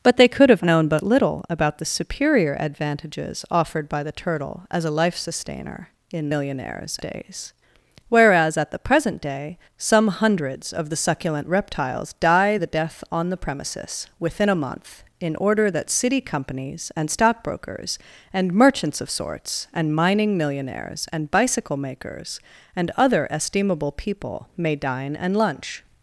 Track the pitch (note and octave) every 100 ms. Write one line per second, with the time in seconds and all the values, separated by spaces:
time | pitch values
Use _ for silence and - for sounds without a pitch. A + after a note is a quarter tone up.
0 | B3+ B3 B3 - C#4 G3+ F3 E3 D#3 D#3
1 | G3 C4 F#3 D3 - E3 D3+ - D3+ -
2 | D#3+ - D4 C#4 D3+ C#3 D3+ C#3+ D3 C#3+
3 | D#3 D3 C#3 - - E3+ D#3 D#3+ D3 D3
4 | D3 - - D#3 C#3 - - F3 E3 D3+
5 | F3 - - - - - - - - _
6 | _ E3+ D3 D3+ C#3 C3+ - G1+ - -
7 | - - - - - _ _ _ _ -
8 | _ A#3 A3+ F3 D#3+ D#3+ D3+ - - C#4+
9 | B3+ E3 D3 C#3 D3 F3 _ _ - A3
10 | A3 E3+ A3 F#3+ C#3 C3+ - E3+ D3+ D#3+
11 | - D#3 E3+ D3 - F3+ G3+ - C3 -
12 | - - E3 F3 G3+ G#3+ E3+ D#3 D#3+ -
13 | - E3 E3+ F#3 - C#3 - - - -
14 | - _ E3 - G#3 F#3 C3+ - - -
15 | - _ E3+ D#3 G3+ G#3+ G#3 D#3+ - -
16 | B3 C4+ - D3 C3+ C3 C3+ D#3+ - -
17 | D3+ - A3+ A#3 - - - - - -
18 | - - _ F#3+ F#3 F#3 C4+ C4+ D#3 -
19 | - - - D#2 - - - E3+ D#3 D#3
20 | F3 G#3 G#3+ F#3+ D3 C#3 C3 - - -
21 | - D#3+ D3+ F#3+ B3+ - - C#3+ C#3 -
22 | - - - - - - _ - F3 -
23 | C4 F#3+ C3+ D#3 - G3 G3+ D#3+ D3 -
24 | - - A#2+ - - - E3 D3 C#3 B2+
25 | C#3 D3+ F3+ G3+ G#3+ C3+ - - _ _